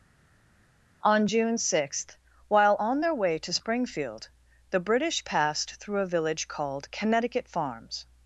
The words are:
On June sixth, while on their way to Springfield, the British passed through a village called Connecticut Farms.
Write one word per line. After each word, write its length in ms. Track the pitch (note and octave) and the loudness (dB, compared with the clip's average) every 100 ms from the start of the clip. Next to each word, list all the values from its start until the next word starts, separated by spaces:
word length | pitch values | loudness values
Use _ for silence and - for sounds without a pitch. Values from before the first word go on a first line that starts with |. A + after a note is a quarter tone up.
| _ _ _ _ _ _ _ _ _ _ | _ _ _ _ _ _ _ _ _ _
On 220 | G#3+ G#3+ | 2 4
June 320 | G#3 A3+ A3+ A#3 | 4 2 2 0
sixth, 640 | - E3+ C#3+ - - - _ _ _ | 0 0 0 -6 -10 -20 _ _ _
while 280 | G#3 G#3 | 4 6
on 300 | G3+ G#3+ C#4 | 4 0 0
their 120 | E4 | 0
way 240 | D4 F#3 D#3+ | 0 0 0
to 160 | - | -4
Springfield, 760 | F3 - A#3 B3 E3 C3 A2 - _ _ _ _ | -6 -2 -2 -2 -4 -6 -8 -18 _ _ _ _
the 100 | F#3 | -2
British 440 | F3+ A#3+ E4 - | 2 0 2 -2
passed 500 | - F3+ D3+ D3+ - | -2 2 2 0 -8
through 260 | - - G3+ | -10 -4 -2
a 60 | F#3+ | 0
village 420 | F3 D#3+ D#3+ - | 0 0 -2 -6
called 420 | - C#3+ C#3 - | -6 -4 -6 -10
Connecticut 560 | - G#3+ A3+ A#3 A#3+ - | -4 0 2 0 -4 -4
Farms. 600 | F3+ C#3+ A#2 C3 - - _ | -4 -4 -6 -12 -14 -14 _